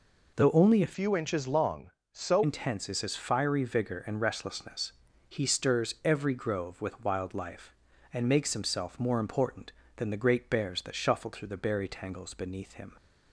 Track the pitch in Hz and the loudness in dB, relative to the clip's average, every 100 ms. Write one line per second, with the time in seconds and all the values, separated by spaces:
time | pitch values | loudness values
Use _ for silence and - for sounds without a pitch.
0 | _ _ _ - 139 160 202 220 170 - | _ _ _ 4 6 8 8 8 4 0
1 | 202 190 160 165 131 151 127 76 76 _ | 0 0 0 -2 0 2 2 -2 -12 _
2 | _ - - 185 156 - 139 101 - 98 | _ -14 2 2 2 0 -4 -4 -4 -6
3 | 101 - - 123 143 143 123 120 101 90 | -4 -8 0 2 2 0 2 0 0 -6
4 | - 107 110 - 98 - - - - - | -6 0 0 -2 -8 -8 -12 -8 -8 -10
5 | _ _ _ - 131 - 139 120 113 - | _ _ _ -4 -2 2 2 2 0 -2
6 | 160 151 143 123 117 98 87 87 104 - | 0 2 0 -2 -2 -2 -4 -6 -6 -2
7 | 107 95 92 98 87 - - _ _ - | -2 0 -2 -6 -8 -12 -20 _ _ -20
8 | - 123 120 147 - 113 - 104 87 - | -10 -2 2 2 2 -4 -4 -4 -6 -4
9 | 120 120 107 - 127 - - - - - | 0 0 0 0 0 -2 -18 -20 -20 -8
10 | 110 104 123 123 - 117 98 90 - - | -6 0 2 2 2 -2 -2 -6 -8 -2
11 | - 117 113 - 101 98 110 104 95 - | 0 0 -2 -10 -10 -4 -2 -2 -4 -8
12 | 95 92 90 - 92 95 95 - 101 - | -10 -10 -12 -10 -8 -8 -10 -14 -16 -18
13 | _ _ _ | _ _ _